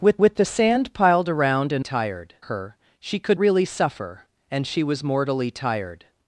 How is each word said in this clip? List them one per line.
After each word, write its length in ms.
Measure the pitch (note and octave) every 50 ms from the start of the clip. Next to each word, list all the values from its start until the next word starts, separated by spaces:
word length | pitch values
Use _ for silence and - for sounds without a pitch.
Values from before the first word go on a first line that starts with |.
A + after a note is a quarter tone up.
With 180 | F#3 G#3 G3+ -
with 180 | G3+ G#3 -
the 100 | - G3+
sand 500 | - - - A3+ A3 A#3 B3+ C4+ - _
piled 340 | - G3+ F3+ F3 F3 F3+ E3+
around 420 | E3 D3+ C#3+ C3+ C3+ C3+ C#3 D3
and 140 | D3 C3
tired 540 | C3 - C3+ B2 A2+ G#2+ F#2+ F2+ E2+ - _ _
her, 360 | - - A#2 G2+ F#2+ G#2 - _ _ _ _ _
she 180 | - - - G3
could 200 | - - G3+ F3
really 260 | G3+ G#3 F#3+ F#3 F#3
suffer; 600 | - - - F3 C#3+ - - G#2 F2 F2 - _ _ _ _ _ _
and 160 | C#3 C#3 C3+
she 160 | - - E3
was 220 | D#3 D3 D3 C#3 C#3+
mortally 480 | C#3+ C3+ C3+ C#3 C3+ C3+ C3 B2+ A#2+
tired. 540 | - - B2+ B2 A2+ G#2+ F#2+ F2+ E2+ E2 - _ _ _ _